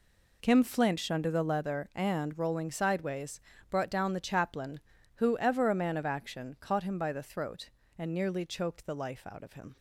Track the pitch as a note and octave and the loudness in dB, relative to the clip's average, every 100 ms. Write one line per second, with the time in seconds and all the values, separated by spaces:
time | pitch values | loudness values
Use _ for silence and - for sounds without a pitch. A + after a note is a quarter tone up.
0 | _ _ _ _ - B3 A#3+ - A3+ E3 | _ _ _ _ 6 6 6 4 4 2
1 | - E3 D#3+ E3 D#3 D3+ D3 C#3+ - - | 0 0 2 2 2 0 0 -4 -4 -2
2 | G3 F3 D3+ D#3 E3 E3 D#3+ - G3 F#3+ | 0 0 -2 -2 -2 -2 -4 0 0 0
3 | D#3+ C3+ D3 - - - - F#3+ - F#3+ | -2 -6 -8 -12 -20 -20 -4 -2 0 0
4 | F#3+ F#3 - F#3 F3 D3 C3+ D3 _ - | 0 -2 0 0 2 -2 -8 -10 _ -20
5 | _ - A#3 A#3 B3 B3+ A#3 F#3+ F3 D#3+ | _ 0 2 4 2 4 2 4 2 0
6 | D3 C#3 - C3 B2+ C#3+ - G3 F#3 F#3 | -2 -4 -6 -12 -12 -12 -2 0 0 -2
7 | D#3+ C#3+ C#3 - C#3+ - - _ _ - | -2 -4 -6 -6 -6 -8 -16 _ _ -8
8 | E3 E3+ F#3+ F3+ E3+ - E3+ - - D3 | -4 0 0 0 -4 -2 -4 -4 -8 -6
9 | C3 C3 - - - D3 - B2+ | -6 -8 -12 -12 -14 -14 -16 -16